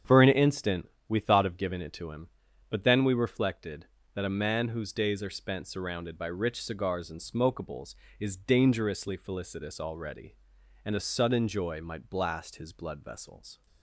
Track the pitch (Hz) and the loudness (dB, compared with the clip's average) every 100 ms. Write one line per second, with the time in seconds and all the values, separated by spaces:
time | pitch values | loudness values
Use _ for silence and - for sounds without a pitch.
0 | - 131 131 131 143 - 107 90 - _ | 8 8 10 8 4 4 -2 -2 -6 _
1 | _ 110 - 101 98 87 95 90 76 - | _ -2 4 4 4 -2 -4 -4 -8 -10
2 | 82 76 - _ _ _ _ 107 123 123 | -10 -10 -14 _ _ _ _ 0 4 4
3 | 131 120 117 - 98 - 82 76 - _ | 4 2 0 -2 -4 -4 -12 -14 -16 _
4 | _ - 98 98 104 113 117 117 101 - | _ -4 -2 0 0 0 0 -4 -6 -2
5 | 107 101 101 - - 95 - 95 90 87 | -2 -2 -6 -8 -6 -8 -6 -6 -6 -6
6 | 85 82 85 90 117 - - 101 98 87 | -8 -6 -6 -2 -2 -2 -8 -4 -2 -2
7 | 85 80 - 120 127 123 92 65 73 - | -6 -12 -6 2 2 0 -10 -10 -12 -18
8 | - - 104 95 - 127 131 113 107 95 | -20 -8 -6 -6 4 6 6 4 0 -2
9 | - 95 - 90 85 82 76 - 80 82 | -6 -8 -6 -8 -8 -10 -10 -8 -8 -6
10 | 76 - - - _ _ - _ 107 104 | -8 -10 -16 -20 _ _ -20 _ -4 -2
11 | - - 117 120 113 101 87 78 82 80 | -2 0 2 2 0 -2 -4 -4 -8 -12
12 | - 92 87 82 - - 82 - 80 76 | -8 -4 -2 -4 -10 -14 -16 -12 -10 -10
13 | - 57 - 50 - - _ _ | -14 -14 -16 -18 -20 -20 _ _